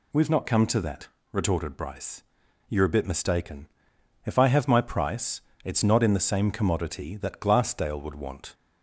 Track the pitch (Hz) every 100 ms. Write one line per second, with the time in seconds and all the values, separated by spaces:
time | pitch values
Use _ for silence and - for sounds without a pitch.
0 | _ 147 147 156 - 110 110 113 80 69
1 | - _ _ 98 101 87 80 69 71 67
2 | - - _ _ _ _ _ 98 95 107
3 | 92 87 - 87 - 73 73 _ _ _
4 | _ _ - 127 131 143 139 120 120 98
5 | 73 110 - - _ _ - 90 104 113
6 | 113 98 - 98 104 - 98 82 80 -
7 | 85 101 98 - 101 110 117 - 78 76
8 | 73 73 69 65 - _ _ _